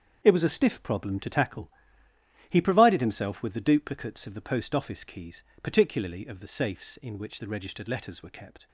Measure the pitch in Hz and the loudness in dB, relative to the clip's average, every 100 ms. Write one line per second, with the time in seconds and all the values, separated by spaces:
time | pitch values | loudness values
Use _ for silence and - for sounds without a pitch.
0 | _ _ 220 180 160 - 262 - - 104 | _ _ 6 6 2 4 2 2 -4 -4
1 | 101 98 123 - 135 - - _ _ _ | -2 -4 -2 0 0 -4 -16 _ _ _
2 | _ _ _ _ _ 175 175 185 233 180 | _ _ _ _ _ 2 4 8 8 6
3 | 117 - 101 - 113 110 107 151 - 139 | 0 -2 -6 -4 -6 0 4 4 2 -10
4 | 117 - - 101 - 127 - 143 - 95 | -10 -10 -14 -14 -4 -4 -2 -4 -4 -12
5 | - - 85 - _ _ - - 202 135 | -12 -14 -14 -16 _ _ 2 4 4 2
6 | 92 87 110 95 - - 120 92 - - | -4 -8 -12 -14 -12 -4 -4 -4 -12 -12
7 | 123 101 107 - 107 104 95 - 101 127 | -10 -10 -10 -10 -6 -6 -8 -10 -8 -8
8 | - 87 85 - - - - | -8 -14 -16 -18 -20 -20 -20